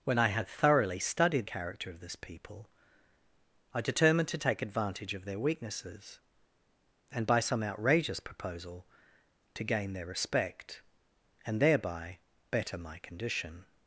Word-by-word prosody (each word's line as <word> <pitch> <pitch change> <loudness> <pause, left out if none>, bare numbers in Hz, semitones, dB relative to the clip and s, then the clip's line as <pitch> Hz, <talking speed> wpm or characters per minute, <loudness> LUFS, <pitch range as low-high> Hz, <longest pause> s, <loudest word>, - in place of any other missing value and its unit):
When 130 - +1
I 115 -1 +6
had 110 +2 -1
thoroughly 140 - +4
studied 145 - +2
character 90 0 -6
of 85 -1 -15
this 85 - -9
people, - - -15 1.1
I - - -1
determined 160 0 +5
to 170 - -3
take 140 -4 0
advantage 105 -1 -3
of 95 -1 -10
their 100 +1 -6
weaknesses, 135 -7 -5 0.9
and 115 -2 -3
by 120 0 +5
some 115 -1 0
outrageous 120 +11 +2
proposal, 90 -1 -10 0.7
to 110 - -6
gain 105 -4 -1
their 90 -2 -7
respect, 90 0 -2 0.6
and 110 +2 -2
thereby 90 - +2 0.3
better - - -2
my 80 -1 -12
condition. 90 -2 -6
105 Hz, 135 wpm, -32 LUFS, 90-125 Hz, 1.1 s, I